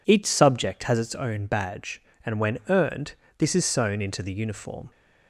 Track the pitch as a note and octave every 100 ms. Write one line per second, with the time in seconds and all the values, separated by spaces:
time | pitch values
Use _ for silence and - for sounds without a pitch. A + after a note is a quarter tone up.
0 | - A3 - - D3 B2 G2 - - A#2
1 | A2+ - B2+ G#2+ G2+ G#2+ F#2+ G#2+ - -
2 | _ _ - G#2+ G#2+ B2 - F#3+ D3 -
3 | D3 - _ _ D3+ F#3 - - A2 G2+
4 | G2 - G2 F#2+ A2 G2+ - - C3 _
5 | _ _